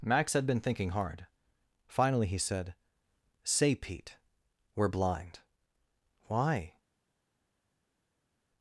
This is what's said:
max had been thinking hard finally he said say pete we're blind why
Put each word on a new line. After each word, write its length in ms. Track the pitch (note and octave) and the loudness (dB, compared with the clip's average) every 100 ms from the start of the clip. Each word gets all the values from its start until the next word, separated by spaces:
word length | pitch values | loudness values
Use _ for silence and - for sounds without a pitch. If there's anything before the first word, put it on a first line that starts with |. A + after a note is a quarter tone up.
max 300 | A2 C3 D#3 | 4 2 4
had 140 | C#3+ C3+ | 0 2
been 120 | A#2+ | 0
thinking 300 | B2 A#2 F#2+ | 0 -2 0
hard 380 | G2 F2 D#2+ - _ _ _ _ _ _ | 0 -2 -6 -18 _ _ _ _ _ _
finally 420 | - C3 B2+ G2+ | 0 2 2 0
he 100 | F#2+ | -2
said 360 | - F#2+ E2+ - _ _ _ _ _ _ | -2 -4 -6 -12 _ _ _ _ _ _
say 320 | - - D3 B2+ | -2 2 2 2
pete 400 | - F2+ - - _ _ _ _ _ | -4 -12 -14 -20 _ _ _ _ _
we're 140 | - G2+ | 0 0
blind 540 | F#2 F#2 E2 F2 - _ _ _ _ _ _ _ _ _ | 2 0 0 -8 -20 _ _ _ _ _ _ _ _ _
why 480 | A2 C#3+ C3+ E2 _ _ _ _ _ _ _ _ _ _ _ _ _ _ _ _ _ _ _ | 0 0 -2 -4 _ _ _ _ _ _ _ _ _ _ _ _ _ _ _ _ _ _ _